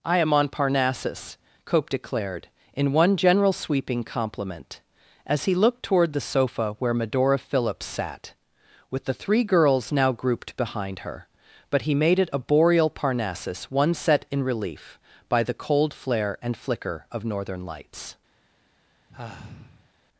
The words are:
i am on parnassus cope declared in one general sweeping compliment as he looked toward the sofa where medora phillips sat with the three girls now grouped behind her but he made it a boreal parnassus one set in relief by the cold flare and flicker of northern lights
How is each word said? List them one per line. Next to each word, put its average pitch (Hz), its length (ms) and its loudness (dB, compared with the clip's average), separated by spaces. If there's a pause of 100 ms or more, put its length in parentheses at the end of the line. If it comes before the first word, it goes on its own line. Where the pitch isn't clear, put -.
i 175 140 2
am 156 160 2
on 147 160 4
parnassus 135 880 -2 (260)
cope - 280 0
declared 101 560 -4 (260)
in 139 180 0
one 170 260 4
general 190 360 4
sweeping 131 500 -2
compliment 101 760 -6 (460)
as 151 180 -2
he 190 80 2
looked 202 300 2
toward 170 300 2
the 143 80 -2
sofa 123 580 0
where 120 160 0
medora 131 420 2
phillips 120 480 -2
sat - 480 -8 (560)
with - 160 -6
the 131 80 -2
three 220 300 0
girls 151 480 4
now 135 200 4
grouped 123 460 -2
behind 101 420 -4
her - 280 -12 (420)
but 135 140 0
he 147 100 0
made 156 240 4
it 185 160 0
a 139 60 -2
boreal 160 500 4
parnassus 110 800 -4
one 143 240 2
set - 380 2
in 139 100 -2
relief 110 580 -6 (300)
by 117 140 4
the 117 100 -2
cold 147 400 0
flare 107 460 -2
and 120 160 -4
flicker 95 560 -6
of 113 140 -6
northern 98 400 -4
lights - 500 -14 (2000)